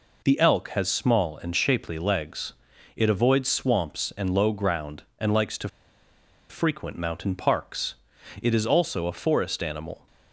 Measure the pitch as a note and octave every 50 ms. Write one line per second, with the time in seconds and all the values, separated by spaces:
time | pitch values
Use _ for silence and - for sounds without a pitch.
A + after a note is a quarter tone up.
0 | _ _ _ _ _ C#3 C#3 - D#3+ E3 A#2 F2+ - - - G2+ F#2 - - -
1 | - B2 A#2+ G#2+ F2+ D#2 D2+ - - F2 F2 - - - C3 - - - E2+ D#2+
2 | E2+ G2 G2+ E2+ D#2 D#2 - - - - - _ _ _ _ - - - _ -
3 | A2+ G#2+ G#2 F#2 A#2 B2+ C3+ C#3 C3 - - - - C3 A#2+ G2 E2+ D2 - -
4 | - - - - G2 F#2 F2+ G2 G#2 A2 G#2+ G2 G2 F#2+ E2+ D#2+ D2+ D2 D2+ -
5 | - _ _ _ - G#2+ G#2 A2 A2 G#2+ - - - G2+ _ _ _ _ _ _
6 | _ _ _ _ _ _ _ _ _ _ - - - D#3+ D3+ - - D#2+ - -
7 | E2+ E2 E2 - - G2+ F#2+ - - D3 B2 E2 - _ - - - - - _
8 | _ _ _ _ - - - - - A#2 A2+ A2+ G#2+ A2+ C#3 F3 E3+ - - F#2+
9 | E2+ F2 F2 - - D#3+ D#3 A#2+ F#2 F2+ - - F2+ D#2 D2+ D#2 D#2+ D#2+ E2+ -
10 | _ _ _ _ _ _